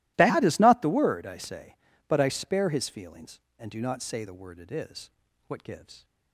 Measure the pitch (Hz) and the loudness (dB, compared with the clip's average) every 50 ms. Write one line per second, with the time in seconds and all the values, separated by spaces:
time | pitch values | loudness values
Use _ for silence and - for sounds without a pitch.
0 | _ _ _ - 170 226 277 339 269 170 - - 208 233 240 240 - 151 180 277 | _ _ _ 6 6 6 6 4 4 2 4 6 8 8 8 6 2 -2 0 2
1 | 302 180 104 85 - 98 90 - - - 95 78 - - - _ _ _ _ _ | 2 0 0 -2 -6 -12 -12 -12 -12 -12 -12 -14 -14 -20 -20 _ _ _ _ _
2 | _ _ 156 143 139 135 - - - _ 190 196 196 180 151 131 - - - 110 | _ _ 2 2 2 0 0 -4 -4 _ -2 0 0 0 0 -2 -4 -6 -10 -12
3 | 92 82 80 - - - - _ _ _ _ _ 117 107 107 110 117 127 127 127 | -14 -14 -16 -18 -20 -20 -20 _ _ _ _ _ -14 -12 -8 -6 -6 -6 -6 -6
4 | - - - 113 110 101 90 92 95 92 87 85 87 90 127 156 - - - - | -8 -8 -8 -8 -8 -10 -14 -16 -16 -16 -16 -18 -14 -10 -10 -10 -10 -10 -14 -18
5 | - - _ _ _ _ _ _ _ _ 110 - _ - 98 80 82 - - - | -20 -20 _ _ _ _ _ _ _ _ -12 -12 _ -12 -14 -14 -14 -20 -20 -20
6 | _ _ _ _ _ _ | _ _ _ _ _ _